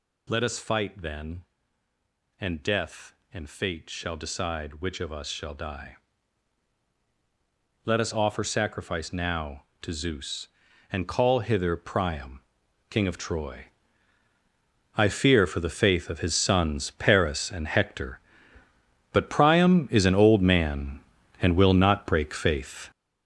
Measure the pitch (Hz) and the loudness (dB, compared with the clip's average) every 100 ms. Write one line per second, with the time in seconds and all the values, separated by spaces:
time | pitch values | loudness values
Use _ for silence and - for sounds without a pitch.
0 | _ _ - 113 120 - - 110 98 101 | _ _ -4 -2 -2 -4 -4 -2 -2 -6
1 | 80 76 78 87 _ _ _ _ _ _ | -10 -8 -10 -12 _ _ _ _ _ _
2 | _ _ _ _ 95 80 101 101 80 - | _ _ _ _ -6 -4 -2 -2 -4 -12
3 | - _ _ 92 76 - 101 82 - - | -20 _ _ -16 -16 -6 -6 -6 -12 -10
4 | 87 80 82 - 87 82 76 76 92 - | -8 -8 -10 -6 -6 -6 -8 -8 -8 -8
5 | 85 76 71 - 78 73 78 71 67 - | -10 -10 -12 -12 -12 -10 -12 -12 -16 -20
6 | _ _ _ _ _ _ _ _ _ _ | _ _ _ _ _ _ _ _ _ _
7 | _ _ _ _ _ _ _ _ 113 113 | _ _ _ _ _ _ _ _ -2 -2
8 | 110 110 107 - 104 117 107 - - 85 | -2 0 -2 -2 -4 -2 -2 -6 -8 -8
9 | - 87 87 82 76 73 _ _ - 78 | -6 -6 -4 -4 -6 -12 _ _ -10 -8
10 | 85 73 - - - _ _ _ _ 95 | -8 -8 -12 -14 -14 _ _ _ _ -6
11 | 87 - 123 127 104 104 87 85 - 107 | -4 0 2 2 0 -2 0 -4 -4 -4
12 | 90 76 67 67 _ _ _ _ _ 113 | -2 -6 -12 -18 _ _ _ _ _ -2
13 | 95 - - 82 71 69 - _ _ _ | -2 -4 -6 -6 -6 -12 -20 _ _ _
14 | _ _ _ _ _ _ _ _ _ - | _ _ _ _ _ _ _ _ _ 0
15 | 104 - 139 123 90 92 82 - 104 87 | 0 2 4 4 4 -2 -6 2 2 2
16 | - 85 87 - - 95 80 71 - _ | -2 -6 -4 -2 2 2 2 -4 -8 _
17 | - 98 80 71 - 90 78 113 - - | 4 4 2 -4 -8 -8 -2 0 -2 -6
18 | 67 71 _ _ _ - _ _ _ _ | -12 -12 _ _ _ -20 _ _ _ _
19 | _ 104 - - 151 170 180 180 135 113 | _ 0 2 2 4 6 6 4 4 4
20 | 92 95 107 110 92 90 78 71 69 71 | 4 6 6 8 6 4 2 -4 -6 -10
21 | _ _ _ _ 92 87 95 92 95 101 | _ _ _ _ 2 6 6 6 6 4
22 | - 80 76 - 87 71 67 - - _ | 0 -2 -2 -2 -2 -2 -6 -16 -18 _
23 | _ _ | _ _